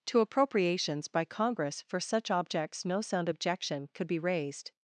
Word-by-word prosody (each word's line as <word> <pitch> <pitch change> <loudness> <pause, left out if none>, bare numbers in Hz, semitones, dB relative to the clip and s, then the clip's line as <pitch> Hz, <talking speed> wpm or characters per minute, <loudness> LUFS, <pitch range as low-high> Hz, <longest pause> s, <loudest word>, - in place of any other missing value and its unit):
To 235 - +5
appropriations 185 - +3
by 165 0 +1
Congress 215 -9 -1
for 185 - -2
such 225 +5 0
objects 175 -3 -1
no 185 +2 0
sound 180 -5 -1
objection 160 -4 -1
could 185 - -5
be 175 - 0
raised. 160 -5 -2
180 Hz, 160 wpm, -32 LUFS, 160-205 Hz, -, To